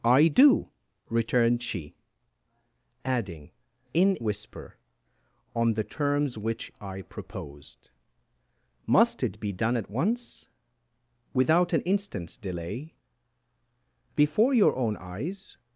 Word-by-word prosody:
"I 130 +7 +6
do," 265 - +6 0.4
returned 115 +1 +2
she; 90 -11 -4 1.1
adding, 95 - -3 0.4
in 190 +3 +4
whisper, 105 -1 -5 0.8
"on 115 -1 +2
the 110 0 -1
terms 145 +1 -1
which 110 +2 -3
I 95 -1 -7
proposed." 90 -9 -10 1.0
"Must - - +4
it - - -2
be 105 -2 -2
done 110 +6 0
at 110 -4 -3
once?" 215 - -2 0.8
"Without 160 +7 +3
an - - +3
instant's 180 - -2
delay." 100 - -6 1.2
"Before 210 - +4
your 220 - +5
own 115 -5 -1
eyes?" 140 - -6
115 Hz, 105 wpm, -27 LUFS, 100-155 Hz, 1.2 s, I